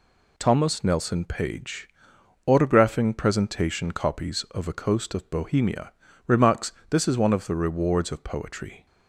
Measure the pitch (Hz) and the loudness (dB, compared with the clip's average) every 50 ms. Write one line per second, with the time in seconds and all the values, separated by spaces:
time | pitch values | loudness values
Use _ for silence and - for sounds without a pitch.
0 | _ _ _ _ _ _ _ _ - 120 117 143 151 156 - - - 95 87 82 | _ _ _ _ _ _ _ _ 2 2 4 4 2 0 -2 -2 0 0 0 0
1 | - - 90 85 85 - - - 87 64 55 - - - - - - _ _ _ | -2 -4 -4 -4 -4 -4 -4 -4 -4 -4 -6 -10 -12 -14 -14 -14 -16 _ _ _
2 | - - - _ _ _ _ _ _ - 131 139 151 135 131 113 113 110 - - | -20 -20 -20 _ _ _ _ _ _ 2 4 4 4 6 6 6 6 6 4 0
3 | 117 110 110 - - 110 98 104 101 101 - - 85 82 - - 87 85 - - | 0 0 0 2 0 2 2 2 -2 -2 -2 -2 -2 -2 -2 -4 -6 -6 -4 -2
4 | - 80 - - 82 85 78 - - _ - 98 82 85 - - - 104 104 117 | -4 -4 -2 -4 -8 -6 -6 -8 -8 _ -8 -6 -6 -6 -8 -6 -2 -2 -2 -2
5 | - - - 92 - _ - 80 80 - - 139 123 95 78 - - - _ _ | -2 -6 -8 -8 -6 _ -6 -6 -4 0 0 2 2 2 -2 -4 -10 -14 _ _
6 | _ - - _ _ - 123 117 123 113 110 - - - _ _ _ _ - 160 | _ -20 -20 _ _ 2 4 6 6 4 4 2 -6 -12 _ _ _ _ -2 0
7 | - 160 131 120 110 107 107 95 - - 85 82 85 82 82 85 85 87 87 87 | 0 0 0 2 2 2 2 0 -2 -4 -2 -2 -2 -2 -2 0 0 2 2 2
8 | 85 - 76 - _ - - 76 - - - - - - - - _ _ _ _ | 0 -2 -8 -10 _ -8 -8 -8 -8 -8 -12 -14 -14 -14 -16 -20 _ _ _ _
9 | _ | _